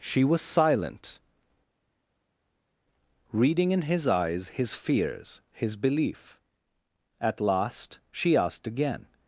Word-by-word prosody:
She 130 - +2
was 160 +4 +3
silent, 160 -2 +1 2.1
reading 165 +11 +3
in 185 -1 +2
his 165 0 -1
eyes 90 -2 0
his 125 -4 -2
fears - - -2
his 110 -2 -4
belief. 135 +7 -2 0.8
At - - -2
last 95 -3 -1
she - - +2
asked - - 0
again. 135 +3 -3
135 Hz, 105 wpm, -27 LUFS, 105-160 Hz, 2.1 s, was